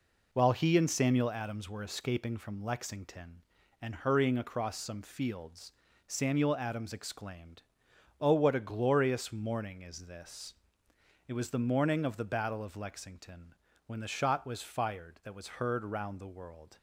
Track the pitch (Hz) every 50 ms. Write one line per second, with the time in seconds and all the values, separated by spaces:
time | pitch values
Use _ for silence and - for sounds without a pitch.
0 | _ _ _ _ _ _ _ 123 123 127 120 - 165 165 165 170 165 151 - -
1 | 135 123 127 123 120 120 110 113 110 107 104 107 101 92 104 104 104 101 - -
2 | - 127 123 120 - 117 117 107 - 107 101 98 101 113 123 - - - 104 98
3 | 92 - - 92 87 85 85 87 _ _ _ _ _ _ _ _ 117 113 107 90
4 | - 135 135 139 139 131 127 123 113 - - 120 113 110 - - - - 107 104
5 | 98 - - - 135 120 104 90 82 80 85 - - - _ _ _ _ _ _
6 | _ _ - - 139 135 139 147 147 147 147 131 127 120 113 117 113 101 113 104
7 | - - - - 104 98 92 85 82 82 85 - _ _ _ _ _ _ _ _
8 | _ _ _ _ 147 143 156 156 147 143 127 127 110 101 101 110 120 127 139 143
9 | 135 131 127 120 - - 117 107 107 113 117 113 107 98 92 92 90 87 85 87
10 | 90 85 87 85 82 - - - - - - _ _ _ _ _ _ _ _ _
11 | _ _ _ _ _ - 123 120 117 - - 127 120 120 127 131 147 156 156 160
12 | 156 131 110 110 113 98 123 113 110 110 110 107 107 101 87 104 104 98 - -
13 | - 98 92 87 - - 92 87 85 85 82 _ _ _ _ _ _ - 117 110
14 | 110 104 - - 143 135 135 143 - 127 120 - - - - - 117 110 104 92
15 | 82 82 82 - _ 107 98 98 95 - - - 123 120 120 120 107 104 107 107
16 | 104 101 98 90 98 98 90 92 90 85 82 80 78 - - _